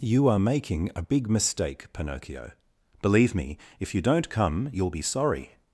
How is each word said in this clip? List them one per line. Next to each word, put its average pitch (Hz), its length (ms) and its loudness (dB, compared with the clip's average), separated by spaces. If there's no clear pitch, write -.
"You 131 260 4
are 107 100 4
making 104 580 0
a 92 60 -4
big 127 280 0
mistake, 101 640 -2
Pinocchio. 67 600 -10
Believe 107 320 4
me, 73 240 -4
if - 160 -6
you 98 40 2
don't 156 300 0
come, 104 400 0
you'll 92 200 -2
be 80 120 -6
sorry. 123 540 -4